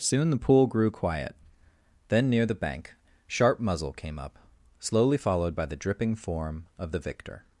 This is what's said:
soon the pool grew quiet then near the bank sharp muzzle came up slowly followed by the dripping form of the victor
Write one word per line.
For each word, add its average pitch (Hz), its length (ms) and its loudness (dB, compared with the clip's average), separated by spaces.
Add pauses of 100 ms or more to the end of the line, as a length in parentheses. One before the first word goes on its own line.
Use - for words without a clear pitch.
soon 151 300 2
the 139 60 2
pool 135 280 6
grew 110 240 2
quiet 80 460 -4 (720)
then 120 200 2
near 117 200 2
the 110 80 -2
bank 73 400 -8 (320)
sharp - 320 2
muzzle 80 340 -4
came 76 240 -12
up 67 220 -14 (400)
slowly 120 360 2
followed 87 400 0
by 80 120 -2
the 76 80 -8
dripping 110 400 -4
form 80 500 -8 (140)
of 85 120 -8
the 90 60 -4
victor - 480 -10 (140)